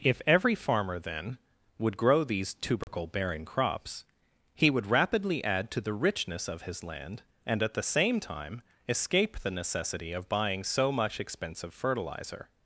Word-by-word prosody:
If 130 -4 +4
every 180 +9 +7
farmer, 105 - 0
then, 85 +8 -7 0.4
would 110 -2 0
grow 135 +9 +6
these 100 -8 -2
tubercle 85 - -3
bearing 85 -2 -3
crops, - - -2 0.5
he 155 -2 +7
would 120 -7 -1
rapidly 175 - +3
add 100 +1 0
to 120 - -2
the 105 -1 -3
richness 105 - 0
of - - -7
his - - -8
land - - -10 0.2
and 110 -1 0
at 110 0 0
the - - -1
same 230 +3 +4
time 120 - -9 0.3
escape 185 - +2
the 100 - -3
necessity 85 -2 -3
of 90 +1 -7
buying 105 -2 0
so 135 +6 +2
much 110 -5 -1
expensive 85 +1 -8
fertilizer. 130 -2 -4
110 Hz, 160 wpm, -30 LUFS, 95-135 Hz, 0.5 s, every